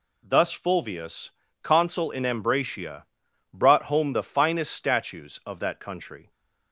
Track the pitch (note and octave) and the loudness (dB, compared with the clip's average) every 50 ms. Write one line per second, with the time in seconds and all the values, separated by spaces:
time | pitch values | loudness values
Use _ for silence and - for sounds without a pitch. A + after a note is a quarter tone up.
0 | _ _ _ _ _ G2 B2+ C#3+ F3 F3 - - _ F3 F#3 F3 B2+ A2+ F#2 E2 | _ _ _ _ _ 4 4 4 4 4 -2 -6 _ 0 0 0 0 -2 -8 -8
1 | E2 E2 - - - - _ _ _ _ _ _ - - D#3 E3 E3+ E3+ - F3+ | -8 -10 -12 -14 -14 -16 _ _ _ _ _ _ 2 4 6 6 6 2 -2 -2
2 | E3 D3 - C3 B2+ B2+ A#2+ A2+ G2 A2+ B2+ C#3 C#3 - - F#2+ F2 D#2 D2 D2 | -4 -2 -2 -2 -2 0 -2 0 0 0 0 0 -2 -4 -8 -8 -10 -10 -10 -14
3 | - _ _ _ _ _ _ _ _ _ - F#2+ A#2+ C3+ D3 - - - D3 D#3 | -18 _ _ _ _ _ _ _ _ _ -4 4 6 6 6 6 4 0 0 0
4 | D3+ C#3+ B2+ A2 G2+ - - C3+ D3 D#3+ E3+ E3+ D#3 - - - - C#3 B2+ A#2 | 0 2 0 -2 -4 -2 0 0 0 2 0 -2 -4 -6 -8 -6 -2 0 0 0
5 | - - - E2+ D2 D2 - - _ G#2 G2 E2+ G2+ F#2+ E2+ _ - G2+ F#2+ F2 | -2 -6 -14 -14 -14 -16 -18 -14 _ -12 -8 -4 -4 -4 -4 _ -10 -12 -12 -12
6 | - - D2+ C#2+ - _ _ _ _ _ _ _ _ _ | -12 -14 -18 -18 -20 _ _ _ _ _ _ _ _ _